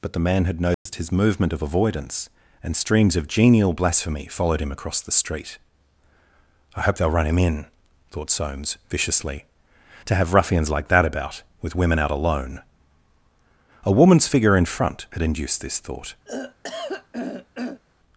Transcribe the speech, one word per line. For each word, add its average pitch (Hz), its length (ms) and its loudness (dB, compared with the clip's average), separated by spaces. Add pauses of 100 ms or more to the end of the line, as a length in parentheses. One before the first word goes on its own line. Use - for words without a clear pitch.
But 85 120 -8
the 90 60 -2
man 90 260 2
had 85 140 -4
noticed 87 360 -2
his 80 160 -8
movement 95 420 2
of 73 80 -6
avoidance, 80 680 -2 (340)
and 82 120 -6
streams 107 420 4
of 76 120 -2
genial 107 460 4
blasphemy 78 540 -2
followed 82 340 -2
him 71 100 -6
across - 300 -8
the - 100 -10
street. - 460 -4 (1160)
"I - 80 -8
hope 101 140 0
they'll 82 220 0
run 78 100 2
him 82 100 2
in," 80 280 0 (460)
thought 76 180 -10
Soames 71 480 -6 (120)
viciously. - 560 -6 (600)
"To 107 100 0
have 87 200 0
ruffians 87 340 4
like 73 200 -4
that 87 160 6
about, 71 360 -6 (200)
with 85 140 -8
women 85 240 2
out 76 120 0
alone!" 73 500 -2 (1200)
A 101 60 2
woman's 160 360 8
figure 107 280 4
in 90 100 6
front - 460 -6
had 82 120 -4
induced 76 380 -4
this - 180 -8
thought. - 340 -12 (2000)